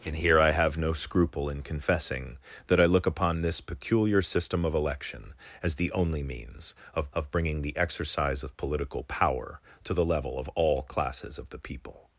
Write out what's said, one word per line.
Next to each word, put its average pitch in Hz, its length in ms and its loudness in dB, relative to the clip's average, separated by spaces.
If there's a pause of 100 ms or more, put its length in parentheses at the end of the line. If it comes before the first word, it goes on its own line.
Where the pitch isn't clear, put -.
And 78 120 -4
here 80 240 4
I 78 100 8
have 78 280 2
no 80 160 0
scruple 78 540 2
in 71 140 -6
confessing 67 760 -2 (300)
that 87 120 6
I 87 60 8
look 90 200 4
upon 85 360 0
this 82 200 2
peculiar 107 640 2
system 87 420 2
of 78 80 0
election 69 600 -4 (280)
as 85 140 0
the 87 160 -2
only 80 320 0
means 60 500 -8 (220)
of 78 200 -2
of 80 180 -4
bringing 78 300 0
the 73 160 -4
exercise 78 680 0
of 65 140 -12
political 71 460 -4
power - 580 -2 (240)
to - 80 -2
the 90 100 2
level 71 340 -2
of - 120 -6
all 76 320 2
classes - 560 -6
of - 120 -12
the - 80 -12
people. - 500 -14 (120)